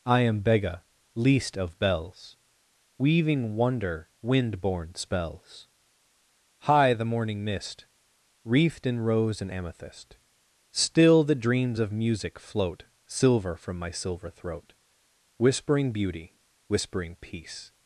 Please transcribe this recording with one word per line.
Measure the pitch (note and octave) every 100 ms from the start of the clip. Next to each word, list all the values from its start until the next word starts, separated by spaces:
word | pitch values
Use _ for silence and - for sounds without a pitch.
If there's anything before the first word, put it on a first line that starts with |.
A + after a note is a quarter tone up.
I | B2 B2
am | A#2+ G#2+
Bega, | G#2+ A2+ G2 E2+ _ _ _
least | A2+ B2 C3+ - F#2+
of | F2+ -
bells; | G2+ E2+ E2+ - - _ _ _ _ _ _ _
Weaving | C#3 E3 D#3 C#3+ A2+
wonder, | G#2+ B2 B2+ F#2+ D#2+ - _
wind | A2+ C3 A#2+ G2+
born | G2+ F2+ E2
spells. | - - F#2+ E2 E2+ _ - - _ _ _ _ _ _ _ _ _
High | - D3 C3+
the | A2+
morning | A2+ A#2 A2 G#2
mist, | G#2 G2 - - _ _ _ _ _ _
Wreathed | A2+ B2+ E3 - C3+
in | A#2+
rose | A2+ A2+ A2 G#2+
and | F#2+
amethyst, | F#2 F2 - D#2 - - - _ _ _ _ _
Still | - - - E3 E3
the | D3
dreams | C#3+ A#2 B2+ B2+ A2+
of | G#2
music | G#2+ A2+ A2 F2 -
float | - G#2+ F#2 F2+ - _ _
Silver | - C3 A#2+ F#2 E2
from | - F2+
my | E2+
silver | - F#2+ F2 E2+
throat, | - F2+ D#2 _ _ _ _ _ _ _ _
Whispering | A#2+ C3 - C#3+ C3+
beauty, | G#2 G2 E2+ E2 _ _ _ _
whispering | G2+ - F#2+ E2+
peace. | F2 - E2+ - - - _